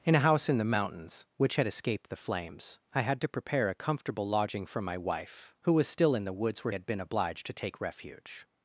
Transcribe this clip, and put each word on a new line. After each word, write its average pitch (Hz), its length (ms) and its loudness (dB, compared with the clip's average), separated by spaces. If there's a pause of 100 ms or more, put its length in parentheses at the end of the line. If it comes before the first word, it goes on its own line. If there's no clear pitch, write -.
In 165 120 6
a 147 40 8
house 151 300 4
in 139 80 4
the 110 80 2
mountains, 101 600 -2 (100)
which 135 200 2
had 127 100 2
escaped - 420 -4
the 95 60 -6
flames, - 640 -6 (140)
I 135 80 2
had 127 200 0
to 156 60 -2
prepare 131 420 -2
a 92 60 -4
comfortable 110 520 -4
lodging 104 380 0
for - 160 -6
my 90 160 -4
wife, 87 640 -6
who 170 120 4
was 156 140 4
still 156 280 4
in 101 100 -2
the 95 80 -4
woods 107 300 -2
where 113 100 0
had 98 160 -4
been 101 160 -2
obliged 90 460 -2
to - 80 -8
take - 260 -6
refuge. - 640 -10 (200)